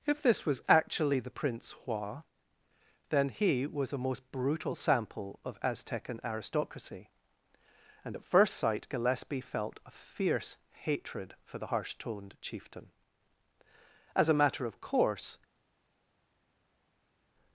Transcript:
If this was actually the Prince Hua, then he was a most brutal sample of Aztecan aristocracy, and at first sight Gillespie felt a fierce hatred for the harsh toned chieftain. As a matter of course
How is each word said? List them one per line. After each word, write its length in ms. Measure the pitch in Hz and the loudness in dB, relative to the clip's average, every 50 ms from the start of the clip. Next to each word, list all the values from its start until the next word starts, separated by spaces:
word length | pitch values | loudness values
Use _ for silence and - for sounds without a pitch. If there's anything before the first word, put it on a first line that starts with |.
| _ | _
If 160 | - 294 - - | -2 -2 2 4
this 220 | 262 214 - - | 2 2 4 2
was 160 | 160 139 - - | 0 0 0 6
actually 520 | - 170 160 - - - - 160 143 139 131 | 6 6 6 6 2 -2 0 2 2 2 0
the 100 | 113 123 | 0 -4
Prince 460 | - - - 135 117 120 - - - - - | -8 -4 -2 -2 -2 -4 -8 -12 -14 -10 -4
Hua, 380 | - 113 104 104 101 117 151 - _ _ _ _ _ _ _ _ _ _ _ _ _ _ _ _ _ | -2 -2 -2 -2 -4 -6 -8 -12 _ _ _ _ _ _ _ _ _ _ _ _ _ _ _ _ _
then 180 | 156 143 139 139 | 2 2 2 2
he 380 | - - 208 190 143 123 131 | 0 2 2 2 4 2 0
was 260 | 143 - 143 135 123 147 | -2 -2 -2 -2 -2 -2
a 40 | |
most 260 | 127 123 131 127 - _ _ | -2 -2 -2 -2 -4 _ _
brutal 420 | - 131 127 139 156 165 - 170 - | -4 0 0 0 0 0 -2 -4 -4
sample 640 | - - - 139 120 110 - - 117 101 98 - _ - | 0 2 2 4 2 2 -4 -8 -8 -8 -8 -10 _ -10
of 140 | 135 117 - | -10 -8 -2
Aztecan 580 | - 131 120 - - - 131 110 - - 120 113 - | -2 -2 -2 -4 -6 -4 -6 -6 -4 -6 -8 -6 -4
aristocracy, 840 | 117 110 110 104 - - 151 151 - - - - - 110 95 104 _ _ _ _ _ _ _ _ _ _ _ _ _ _ _ - - - - _ | -4 -4 -4 -6 -2 -2 -2 -2 -2 -8 -12 -10 -10 -12 -12 -14 _ _ _ _ _ _ _ _ _ _ _ _ _ _ _ -20 -20 -20 -10 _
and 140 | 123 107 | -8 -8
at 100 | - - | -8 -6
first 320 | - - 180 208 196 - | 4 6 6 6 6 4
sight 320 | - - 120 107 - - _ | 0 2 2 2 0 -4 _
Gillespie 520 | - 123 117 123 131 - - _ 147 131 | -4 0 2 2 2 0 -4 _ -6 -6
felt 380 | - - - 120 107 - - - _ | -6 -4 -4 -4 -4 -4 -6 -12 _
a 60 | - | -20
fierce 680 | - - - - - - 190 180 139 117 - - - _ _ _ _ - - | -20 -20 -20 -18 -6 -2 0 2 2 0 -2 -6 -10 _ _ _ _ -8 -2
hatred 500 | 160 147 - _ - - 113 95 92 - _ _ | -2 -2 -2 _ -8 -8 -8 -8 -8 -12 _ _
for 140 | - - | -12 -10
the 100 | 110 107 | -8 -4
harsh 300 | 98 120 113 - - - | -2 -2 -2 -2 -4 -10
toned 380 | _ - 127 110 101 98 98 - _ | _ -6 -6 -6 -6 -8 -12 -14 _
chieftain. 460 | - - - 98 - - - - - 95 _ _ _ _ _ _ _ _ _ _ _ _ _ _ - _ - - - - - - _ _ - | -12 -10 -10 -10 -12 -12 -14 -14 -14 -14 _ _ _ _ _ _ _ _ _ _ _ _ _ _ -20 _ -20 -20 -20 -20 -20 -20 _ _ 2
As 120 | - 165 | 4 6
a 60 | 165 151 | 6 6
matter 320 | 147 147 139 - - 131 | 6 4 4 4 0 -6
of 160 | 117 - _ | -6 -6 _
course 560 | - - - 262 160 110 104 - - - - _ _ _ _ _ _ _ _ _ _ _ _ _ _ _ _ _ _ _ _ _ _ _ _ _ _ _ _ _ _ _ _ _ _ _ _ _ _ _ _ _ _ _ | -8 -2 2 4 4 4 2 -2 -6 -12 -12 _ _ _ _ _ _ _ _ _ _ _ _ _ _ _ _ _ _ _ _ _ _ _ _ _ _ _ _ _ _ _ _ _ _ _ _ _ _ _ _ _ _ _